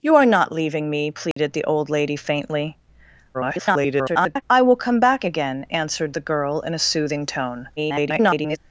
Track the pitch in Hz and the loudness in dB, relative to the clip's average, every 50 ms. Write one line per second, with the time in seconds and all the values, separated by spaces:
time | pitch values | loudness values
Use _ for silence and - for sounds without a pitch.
0 | - 294 320 294 277 240 214 185 156 - 160 165 160 156 - 156 151 151 147 147 | 4 6 6 8 8 8 6 6 4 2 0 -2 -2 -2 -2 -2 -2 -2 -2 -2
1 | 147 151 151 - - 170 - 139 151 143 - 156 - - 156 151 151 139 151 147 | -2 -4 -6 -4 -6 -4 -2 -2 -2 -2 -2 -4 -2 0 0 0 0 0 0 -2
2 | 147 139 147 143 - - 147 147 - - 156 147 147 156 156 _ _ _ _ _ | 0 -2 -4 -6 -4 -4 -4 -4 -4 -4 -4 -4 -4 -4 -8 _ _ _ _ _
3 | - _ _ _ _ _ _ 131 131 131 143 175 - - 190 165 139 139 135 139 | -20 _ _ _ _ _ _ -6 -6 -4 -6 -2 0 0 0 2 0 0 0 -2
4 | 135 131 170 156 - - - 277 _ _ 254 254 254 254 247 247 - 240 240 233 | -2 0 0 0 0 0 -2 -8 _ _ 4 4 6 6 4 2 2 -2 2 4
5 | 240 247 269 269 - 180 156 160 143 135 131 135 143 _ 170 165 156 156 - - | 4 4 2 2 -2 -4 -4 -2 -4 -4 -4 -6 -8 _ -4 -4 -4 -4 -4 -4
6 | 165 147 139 160 151 - 156 147 143 143 147 156 - - 165 156 - - - 160 | -6 -4 -4 -8 -4 -2 -2 -2 -2 -2 -4 -4 -4 -6 -4 -4 -4 -2 0 -2
7 | 151 143 151 147 147 139 - 147 131 123 123 123 127 - _ 151 151 151 143 147 | -2 -2 -2 -4 -6 -6 -4 -4 -4 -6 -6 -10 -14 -12 _ -6 -6 -4 -2 -2
8 | 147 139 156 156 220 196 165 147 151 156 156 - _ - | -2 -2 0 2 2 2 2 0 -2 -6 -6 -8 _ -20